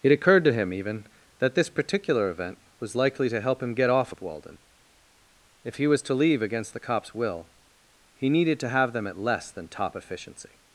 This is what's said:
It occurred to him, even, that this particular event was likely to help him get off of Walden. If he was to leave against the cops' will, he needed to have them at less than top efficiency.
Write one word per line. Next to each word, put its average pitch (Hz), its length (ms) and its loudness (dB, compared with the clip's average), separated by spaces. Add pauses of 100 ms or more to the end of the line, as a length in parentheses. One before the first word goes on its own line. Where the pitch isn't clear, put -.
It 139 80 6
occurred 180 340 6
to 139 80 6
him, 98 200 -2
even, 104 340 -8 (320)
that 131 160 0
this - 140 2
particular 143 600 0
event 90 300 -8 (200)
was 113 160 -10
likely 131 340 0
to 113 120 -2
help 127 200 -2
him 120 140 -6
get 127 140 2
off 127 240 2
of - 140 -14
Walden. 78 360 -12 (1040)
If - 140 -10
he 143 100 0
was 147 160 4
to 139 100 -2
leave 143 280 2
against 110 320 -4
the - 60 -10
cops' - 340 -4
will, 98 340 -4 (640)
he 135 160 -2
needed 160 320 2
to 123 80 -4
have 127 240 2
them 107 140 -4
at 90 100 -10
less 110 340 -4
than 85 160 -12
top - 280 -6
efficiency. - 640 -14 (160)